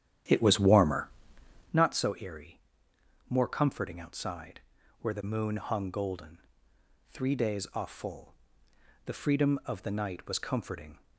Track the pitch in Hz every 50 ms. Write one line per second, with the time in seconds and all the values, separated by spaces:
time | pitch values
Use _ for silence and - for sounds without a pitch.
0 | _ _ _ _ _ - 147 - 113 107 - - 98 95 104 104 87 76 69 64
1 | - - - - - - - - - - - - - - - 156 165 160 - -
2 | - 110 98 - 110 92 82 78 78 82 - _ _ _ _ _ _ _ _ _
3 | _ _ _ _ _ - 127 127 123 - - - 147 143 - - 101 90 85 85
4 | 78 76 - - - 95 87 82 78 - - - - _ _ _ _ _ _ _
5 | - 117 101 101 95 101 110 110 110 107 107 104 - - 113 104 98 92 87 104
6 | 101 95 92 87 - 78 - - - _ _ _ _ _ _ _ _ _ _ _
7 | _ _ - - 131 135 139 120 123 107 104 101 98 - - 113 98 - - -
8 | - 101 82 73 - - - _ _ _ _ _ _ _ _ _ - - _ _
9 | _ - 110 - - 147 143 139 147 143 143 139 - - 113 95 - 104 101 107
10 | 104 98 92 - - - 98 - - - 120 120 - - 92 80 76 78 80 -
11 | _ _ _